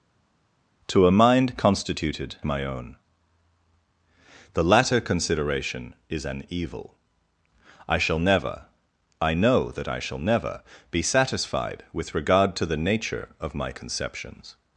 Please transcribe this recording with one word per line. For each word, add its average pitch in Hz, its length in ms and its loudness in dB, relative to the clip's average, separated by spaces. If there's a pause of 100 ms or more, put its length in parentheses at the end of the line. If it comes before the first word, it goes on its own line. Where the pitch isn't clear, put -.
(880)
To 92 200 8
a 90 40 8
mind 123 460 6
constituted 82 880 0
my 69 200 -4
own, 65 300 -10 (1600)
the 87 100 2
latter 110 380 4
consideration 73 960 -2 (140)
is 73 160 -6
an 69 240 -8
evil. 80 460 -8 (920)
I 80 80 2
shall 82 220 0
never, 85 480 0 (520)
I 80 140 0
know 85 380 2
that 69 180 -8
I 64 100 -6
shall 67 200 -8
never, 78 420 -2 (300)
be 85 100 0
satisfied 80 920 -2
with 80 220 -6
regard 92 440 2
to 92 100 -2
the 78 100 -2
nature 92 520 -2 (120)
of 76 140 -8
my 65 160 -4
conceptions. - 840 -12 (220)